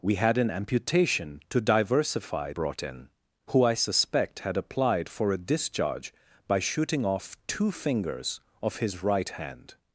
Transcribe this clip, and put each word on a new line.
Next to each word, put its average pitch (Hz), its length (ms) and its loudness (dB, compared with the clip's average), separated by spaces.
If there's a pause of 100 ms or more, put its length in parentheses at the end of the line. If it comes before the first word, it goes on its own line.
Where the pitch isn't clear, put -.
We 101 140 2
had 113 220 4
an 120 120 2
amputation 98 1000 0
to 123 120 2
diversify 107 920 2
brought 73 340 -2
in, 64 260 -10 (400)
who 131 140 6
I 117 100 4
suspect - 680 0
had 92 160 -2
applied 98 520 0
for 104 220 0
a 95 60 0
discharge 85 760 -2 (340)
by 98 120 4
shooting 151 460 0
off 95 320 -2 (100)
two 208 240 0
fingers 92 680 -2 (220)
of 113 160 -2
his 92 260 -2
right 98 260 2
hand. 65 460 -12 (200)